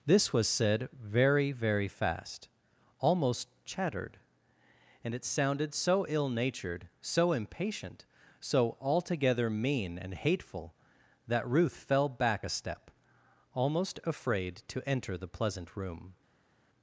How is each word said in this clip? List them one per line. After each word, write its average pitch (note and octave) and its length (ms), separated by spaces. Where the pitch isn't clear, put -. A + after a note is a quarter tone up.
This F#3+ 280
was A2+ 140
said A2+ 440
very, C3+ 600
very G#2+ 360
fast - 600
almost C#3+ 460
chattered; A#2+ 540
and A#2 120
it B2+ 100
sounded C#3+ 500
so F#3+ 340
ill D3 220
natured, A2+ 580
so E3+ 320
impatient, C#3 720
so A#2+ 400
altogether C3+ 680
mean G#2+ 480
and F#2 160
hateful, F#2+ 600
that A#2 200
Ruth C#3 300
fell C#3 320
back A#2+ 380
a F#2 60
step, - 420
almost D3+ 520
afraid G2 600
to - 200
enter B2 300
the F2+ 140
pleasant F#2+ 460
room. F2+ 380